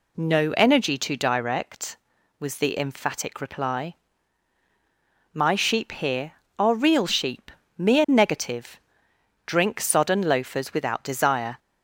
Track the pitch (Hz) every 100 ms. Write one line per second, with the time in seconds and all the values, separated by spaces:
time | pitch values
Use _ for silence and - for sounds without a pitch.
0 | _ - 165 160 156 - 233 285 185 135
1 | - 139 131 123 120 139 - - - -
2 | _ _ _ _ 147 - 147 - 143 -
3 | 143 - - - 139 - 135 127 160 -
4 | _ _ _ _ _ _ _ _ _ _
5 | _ _ _ 160 151 196 - 226 - -
6 | 151 127 151 _ _ - 208 226 302 311
7 | 175 - 135 123 - - _ - 185 269
8 | 302 254 208 151 - 120 - - _ _
9 | _ _ _ _ - 170 202 - - 156
10 | 151 190 175 131 131 139 131 156 139 113
11 | - 131 143 131 117 123 _ _